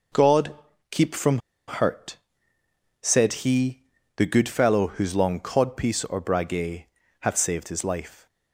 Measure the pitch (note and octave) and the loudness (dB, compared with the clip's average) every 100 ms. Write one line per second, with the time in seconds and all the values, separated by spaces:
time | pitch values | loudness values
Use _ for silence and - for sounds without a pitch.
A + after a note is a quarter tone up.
0 | _ - C#3+ D3+ D3 - _ _ _ - | _ 4 4 4 0 -12 _ _ _ 0
1 | D#3+ - D3 C3 _ _ - - G#2 - | 0 2 0 0 _ _ -16 0 0 0
2 | - - _ _ _ _ _ _ _ _ | -20 -20 _ _ _ _ _ _ _ _
3 | - B2+ A2 - C3 B2+ B2+ B2+ _ _ | 0 2 2 0 0 0 0 -6 _ _
4 | _ - G3+ A#2+ A#2 - A#2+ G#2+ F#2 - | _ -2 2 4 2 2 2 4 0 -2
5 | G2 F#2+ F#2 F2+ - C3+ B2+ - B2 - | -2 0 0 0 -2 0 0 0 -4 -4
6 | - F#2+ - F2+ E2+ F2+ E2+ E2+ - _ | -6 -6 -2 -2 -2 -4 -4 -8 -14 _
7 | _ _ G#2+ - - E2+ - E2+ F#2+ F2+ | _ _ -4 -2 -2 -4 -6 -6 -4 -6
8 | D#2+ - _ _ _ | -8 -20 _ _ _